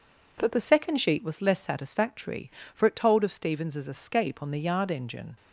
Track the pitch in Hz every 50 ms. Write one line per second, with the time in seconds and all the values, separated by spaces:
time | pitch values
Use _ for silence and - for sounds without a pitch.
0 | _ _ _ _ _ _ _ - - 226 - 247 - - 302 302 - - 311 254
1 | - 175 156 - - 160 156 - 196 196 190 - - - 143 147 139 - - -
2 | 214 240 _ - - - 120 - - - - - - - _ - 175 - - -
3 | - 226 214 220 208 185 - - - 165 156 143 165 160 139 147 135 143 131 -
4 | - - - - 208 156 - - 147 143 147 147 151 170 175 185 196 190 170 131
5 | 127 117 - 123 113 - 117 _ _ _